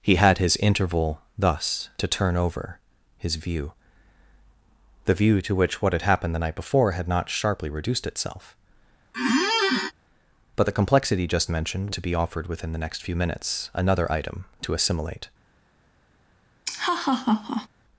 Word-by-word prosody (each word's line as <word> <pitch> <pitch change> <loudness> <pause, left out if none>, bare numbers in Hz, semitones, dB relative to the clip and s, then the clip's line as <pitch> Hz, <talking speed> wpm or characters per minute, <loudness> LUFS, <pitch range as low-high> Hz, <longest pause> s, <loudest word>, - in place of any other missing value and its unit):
He 100 - +6
had 95 0 +7
his 90 -3 +4
interval 85 -7 +1 0.2
thus - - +1
to - - 0
turn 95 -3 +1
over 90 -1 -3 0.4
his 85 -1 -2
view 80 -2 -6 1.3
the - - +5
view 105 -2 +4
to 100 +2 -2
which 90 -1 +1
what 95 -3 +2
had 85 -1 0
happened 90 -3 +2
the 80 - -2
night 80 -1 -3
before 130 -7 +3
had 90 -1 -5
not 90 -1 -1
sharply 75 - -1
reduced 110 - -3
itself; - - -6 2.0
but - - +4
the - - 0
complexity 105 -10 +3
just 85 +1 +1
mentioned 85 +5 -3
to - - -4
be 90 -2 -3
offered 85 0 -2
within 80 -1 -7
the 80 - -6
next 80 +2 -6
few 90 - -5
minutes 85 -1 -2
another 95 -2 +2
item 80 -2 -4 0.2
to - - -3
assimilate. 80 -1 -1
90 Hz, 140 wpm, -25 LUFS, 80-95 Hz, 2.0 s, had